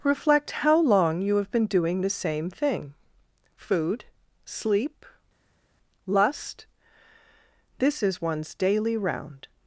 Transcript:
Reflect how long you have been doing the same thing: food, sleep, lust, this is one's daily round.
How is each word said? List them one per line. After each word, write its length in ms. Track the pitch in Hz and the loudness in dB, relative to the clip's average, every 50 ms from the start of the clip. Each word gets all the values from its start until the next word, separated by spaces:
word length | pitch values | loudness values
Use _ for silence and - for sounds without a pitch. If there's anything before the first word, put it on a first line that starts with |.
| - | 0
Reflect 480 | 285 285 - - 311 294 294 294 - | 0 -2 2 2 2 2 2 2 -4
how 280 | - - - 302 311 330 | -8 -2 2 4 4 4
long 420 | 330 262 208 196 175 160 160 175 | 4 4 4 4 4 2 0 -2
you 140 | 196 202 202 | -2 0 0
have 160 | 202 202 - | 0 -2 0
been 160 | - 233 220 | 0 0 0
doing 340 | 208 - 180 165 165 180 190 | 2 2 0 0 0 -2 -2
the 80 | 185 196 | -2 -4
same 400 | - - - 165 156 151 160 185 | -4 -4 -4 -4 -2 -2 -4 -6
thing: 460 | - - 294 294 220 139 147 139 143 _ _ _ _ _ _ _ _ _ _ _ _ | -6 -2 -2 -2 -2 -2 -6 -10 -16 _ _ _ _ _ _ _ _ _ _ _ _
food, 500 | _ - - 202 170 156 165 214 262 - - _ _ _ _ _ _ _ | _ -4 -2 0 0 0 -2 -4 -6 -8 -20 _ _ _ _ _ _ _
sleep, 640 | - - - - 220 208 202 247 294 _ _ - - _ _ _ _ _ _ _ _ _ _ _ _ _ _ _ _ _ _ _ | -16 -14 -6 -2 0 0 0 0 -4 _ _ -20 -20 _ _ _ _ _ _ _ _ _ _ _ _ _ _ _ _ _ _ _
lust, 580 | 185 202 196 196 262 302 - - - - - - _ _ _ _ _ _ _ _ - _ - _ _ _ _ _ _ _ _ _ _ _ - | -2 2 2 2 2 0 -6 -14 -14 -16 -18 -20 _ _ _ _ _ _ _ _ -20 _ -20 _ _ _ _ _ _ _ _ _ _ _ 0
this 220 | 247 294 285 - | 0 0 2 2
is 200 | 214 190 185 - | 0 -2 0 0
one's 320 | 170 165 156 156 156 - - | -2 -2 -2 -2 -6 -8 -4
daily 420 | - 190 185 202 214 214 226 226 | 0 2 2 2 2 0 0 -2
round. 520 | 220 202 170 - - - 139 139 135 - _ _ _ _ | 0 0 -2 -2 -4 -8 -12 -14 -18 -20 _ _ _ _